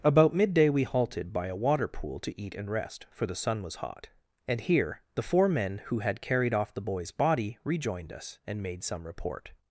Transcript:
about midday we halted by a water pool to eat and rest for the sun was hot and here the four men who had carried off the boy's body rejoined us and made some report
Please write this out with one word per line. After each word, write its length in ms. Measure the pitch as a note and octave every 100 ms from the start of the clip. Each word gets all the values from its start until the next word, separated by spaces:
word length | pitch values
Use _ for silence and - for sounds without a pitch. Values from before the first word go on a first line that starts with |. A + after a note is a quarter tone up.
about 300 | D3+ D3 D#3+
midday 340 | E3+ G#3 E3 D3+
we 140 | C#3+
halted 500 | B2 B2+ A#2+ - F2
by 140 | F#2+
a 100 | F2+
water 320 | F#2 B2 D3 A2+
pool 320 | - D2 C2+
to 200 | - F2+
eat 140 | G2+
and 160 | - G2+
rest 340 | A2 - - -
for 160 | - G2
the 80 |
sun 260 | F2 - A2
was 140 | F2
hot 340 | - - - - _ _ _ -
and 120 | A#2+
here 440 | - E3 D#2+ - _
the 80 | -
four 260 | - F3+ G3
men 320 | D3+ F#2+ G2
who 140 | - A2+
had 220 | G#2 G2
carried 340 | - B2+ A#2+
off 180 | A2 G#2
the 80 | -
boy's 300 | G2 F#2+ E2+
body 480 | - D3+ D3+ G#2 -
rejoined 480 | C#3 E3 A#2+ F2+ E2
us 280 | - - - -
and 160 | G#2
made 200 | F#2+ F2+
some 220 | - E2+
report 460 | E2 - F2 - - - _